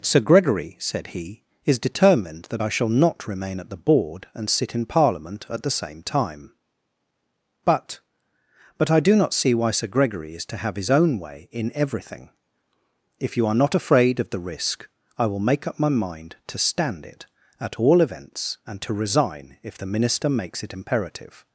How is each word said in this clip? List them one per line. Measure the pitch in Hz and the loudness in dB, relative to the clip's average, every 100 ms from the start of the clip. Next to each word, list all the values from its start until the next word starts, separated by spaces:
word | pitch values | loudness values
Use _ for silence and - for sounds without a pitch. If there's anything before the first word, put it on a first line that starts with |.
'Sir | - 143 | 4 2
Gregory,' | 110 180 175 95 80 - | 6 6 6 0 -4 -8
said | - 95 - | -6 -6 -6
he, | 92 85 110 _ _ | -10 -10 -14 _ _
'is | - 123 | 0 0
determined | 127 - 196 151 87 80 | -2 4 6 6 0 -12
that | - 110 | -8 -4
I | 107 | -4
shall | - 113 | 0 2
not | 117 165 - - | 4 4 0 -8
remain | 95 95 92 | -6 -6 -8
at | 90 | -10
the | 87 | -6
board | 143 147 78 87 - | 2 4 2 -8 -14
and | - 107 | -8 -4
sit | - 131 | -2 -2
in | 117 | -4
Parliament | 113 165 143 85 80 101 - | 0 4 4 2 -8 -14 -10
at | 113 | -6
the | 143 - | -4 -4
same | 78 78 | -6 -10
time; | - 143 101 73 71 _ _ _ _ _ _ _ _ _ _ _ | -4 -2 -2 -6 -18 _ _ _ _ _ _ _ _ _ _ _
but | - 147 - - _ _ _ _ _ _ _ _ | 0 0 -2 -16 _ _ _ _ _ _ _ _
but | 156 | 4
I | 160 | 4
do | 156 214 | 6 4
not | 165 | 4
see | - 131 | 0 0
why | 117 113 | 2 2
Sir | - 101 | 0 0
Gregory | 120 135 101 78 | 0 0 0 -10
is | 82 | -10
to | - 101 | -10 -6
have | 104 95 | -6 -4
his | 92 | 2
own | 139 170 113 | 4 4 0
way | 78 71 85 | -6 -14 -12
in | 117 113 | -6 -6
everything. | 147 143 113 - 64 67 _ _ _ _ _ _ _ _ _ | -2 -4 -4 -8 -16 -16 _ _ _ _ _ _ _ _ _
If | 131 | -4
you | 123 | 0
are | 110 110 | 2 2
not | 139 | 2
afraid | 170 - 135 123 127 | 2 4 4 4 2
of | 107 | -4
the | 95 87 | -6 -8
risk, | 78 - - - _ _ - | -6 -6 -6 -12 _ _ -4
I | 113 | -2
will | 98 104 | 0 0
make | 143 170 | 0 -4
up | - | -2
my | 151 | 0
mind | 131 95 80 82 - - | 0 -2 -8 -16 -18 -12
to | - | -4
stand | - - 151 85 | -2 -2 -4 -4
it | - - - _ _ _ | -14 -20 -20 _ _ _
at | 110 - | -10 2
all | 123 175 | 4 6
events, | 147 - 71 - - - - | 4 -2 -14 -10 -8 -10 -12
and | 101 | -10
to | - 104 | -6 -4
resign | 107 123 117 73 67 71 | 0 2 0 -4 -16 -16
if | 107 - | -16 -10
the | 95 | -4
Minister | 107 117 - 147 | 0 0 0 0
makes | 131 92 - | -2 -4 -10
it | 104 | -10
imperative. | 95 95 120 87 - - - _ | -12 -2 -2 -2 -10 -16 -20 _